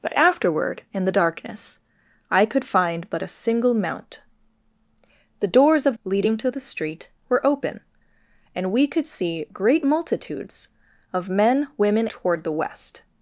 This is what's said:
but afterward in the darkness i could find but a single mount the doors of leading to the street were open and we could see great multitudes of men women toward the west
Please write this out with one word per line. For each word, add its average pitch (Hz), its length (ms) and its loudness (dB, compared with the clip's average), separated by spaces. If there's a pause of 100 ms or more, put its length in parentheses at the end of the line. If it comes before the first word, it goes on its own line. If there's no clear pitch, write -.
but - 140 -6
afterward 180 680 0 (100)
in 190 120 -2
the 190 60 2
darkness - 680 -2 (500)
i 190 160 4
could 254 200 -2
find 170 440 -2
but 165 120 -6
a 165 60 -8
single 233 460 0
mount - 480 -4 (1160)
the 202 80 0
doors 277 380 6
of 262 200 2
leading 196 340 0
to 254 120 -2
the 262 100 -10
street - 500 -8 (180)
were 247 180 0
open 277 340 0 (760)
and 185 180 -2
we 269 140 2
could 294 200 -2
see 165 460 -4
great 262 320 2
multitudes - 840 -4 (440)
of 180 160 -4
men 233 480 2
women 208 320 2
toward 170 380 -2
the 160 80 -2
west - 500 -6 (200)